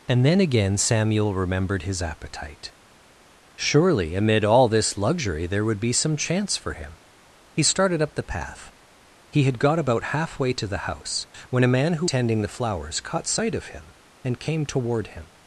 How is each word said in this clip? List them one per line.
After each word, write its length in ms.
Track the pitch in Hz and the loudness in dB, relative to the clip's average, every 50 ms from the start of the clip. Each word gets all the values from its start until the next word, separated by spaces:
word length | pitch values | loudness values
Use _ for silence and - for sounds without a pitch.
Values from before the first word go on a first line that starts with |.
| _ | _
And 180 | - 127 123 123 | 2 2 4 4
then 160 | 143 175 202 | 6 6 4
again 360 | 196 160 123 110 101 95 98 | 4 4 4 2 2 2 2
Samuel 580 | 107 - - 120 110 107 110 107 107 104 104 95 | 0 2 2 2 2 2 2 2 2 2 0 0
remembered 480 | 95 92 90 92 92 95 92 98 95 - | 0 0 0 0 0 0 -2 -2 -4 -2
his 180 | 95 98 90 | -4 -4 -4
appetite. 720 | 90 82 80 - - - - - - 76 71 - - - - - - - - - - - - - - - - - - - - | -4 -6 -6 -10 -14 -14 -12 -12 -12 -12 -12 -14 -16 -18 -18 -20 -20 -20 -20 -20 -20 -20 -20 -20 -20 -20 -20 -20 -20 -20 -10
Surely 600 | - - - - 143 170 190 165 104 87 78 85 | -6 -4 2 4 4 6 6 4 2 0 0 0
amid 280 | 98 107 110 110 110 104 | 2 2 4 4 4 4
all 240 | 104 110 127 131 | 6 6 6 6
this 300 | 107 110 110 101 - - | 6 4 2 2 0 -2
luxury 480 | 101 98 117 175 180 135 101 78 76 87 | 0 0 0 0 0 -2 -4 -2 -4 -4
there 200 | 87 98 101 107 | -2 -2 -2 0
would 140 | 110 113 98 | 0 -2 -2
be 140 | 110 120 123 | -2 0 0
some 240 | - - 156 156 | 0 0 0 -2
chance 400 | 147 - - 160 190 208 - - | -2 -2 -2 -2 -2 -2 -4 -6
for 160 | - - 85 - | -6 -6 -8 -10
him! 240 | - 73 73 - - - - - - - - - - - - - | -10 -12 -14 -14 -20 -20 -20 -20 -20 -20 -20 -20 -20 -20 -6 -2
He 80 | - 147 | 0 2
started 380 | - - - 190 190 175 156 | 2 4 2 2 2 2 0
up 140 | 156 147 - | -2 -2 -2
the 80 | - - | -6 -6
path! 480 | - - 90 69 65 - - - - - - - - - - - - - - - - | -4 -6 -6 -6 -8 -12 -16 -18 -20 -20 -20 -20 -20 -20 -20 -20 -20 -20 -20 -20 -2
He 120 | - 151 135 | 0 2 2
had 160 | 135 127 113 | 2 2 2
got 200 | - 143 160 170 | 2 2 2 2
about 360 | 151 127 117 110 - - - | 0 0 0 0 0 -2 -4
halfway 360 | 147 165 - - - 139 127 127 | -4 -4 -6 -4 -2 -2 -2 -2
to 140 | - 113 | -2 -4
the 220 | 95 98 - - - | -4 -4 -6 -4 -6
house 380 | 78 73 - - - - - - - - - - | -8 -8 -8 -6 -6 -6 -8 -8 -16 -20 -10 -2
when 140 | 123 123 127 | 2 4 4
a 100 | 123 127 | 6 4
man 200 | 127 139 170 180 | 4 2 2 0
who 140 | 147 180 | 0 0
tending 380 | 175 - 127 123 113 113 107 | 0 0 0 2 2 2 2
the 60 | 104 95 | 0 -2
flowers 520 | - - 123 113 101 82 71 76 - - | -2 -4 -4 -2 -2 -4 -6 -6 -8 -8
caught 280 | - - - 165 - - | -8 -6 -6 -6 -4 -4
sight 260 | - - 220 226 151 | -2 -2 -2 -2 -4
of 140 | 101 - - | -4 -8 -8
him 260 | - 80 80 - - - - - _ - | -16 -16 -18 -20 -20 -20 -20 -20 _ -8
and 180 | - 131 123 - | -4 -4 -4 -4
came 260 | - - 156 160 151 | -4 -4 -2 -2 -2
toward 420 | - - 139 120 117 120 113 104 - | -2 -2 -2 -2 0 -2 -2 -4 -6
him. 220 | - 85 78 - _ - - | -12 -16 -18 -18 _ -20 -20